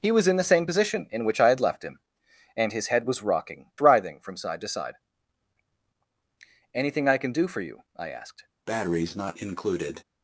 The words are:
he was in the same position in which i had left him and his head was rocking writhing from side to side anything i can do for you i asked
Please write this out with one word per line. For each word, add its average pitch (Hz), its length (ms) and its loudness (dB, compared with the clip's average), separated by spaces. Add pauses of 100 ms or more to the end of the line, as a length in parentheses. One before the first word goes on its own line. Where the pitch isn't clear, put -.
he 214 100 2
was 220 160 4
in 185 100 4
the 185 60 0
same 170 220 4
position 165 460 -2
in 113 160 -4
which 110 140 0
i 120 100 8
had 127 100 2
left - 240 -2
him 73 160 -14 (560)
and 110 160 0
his 110 140 -6
head 120 200 0
was 123 160 -4
rocking 80 480 -4 (100)
writhing 101 400 4
from 92 160 -14
side 82 240 -8
to 104 80 -10
side 65 260 -8 (1800)
anything 139 360 0
i 135 80 4
can 127 160 -4
do 170 160 0
for 113 120 -6
you 73 220 -10 (140)
i 82 140 -8
asked - 340 -16 (1800)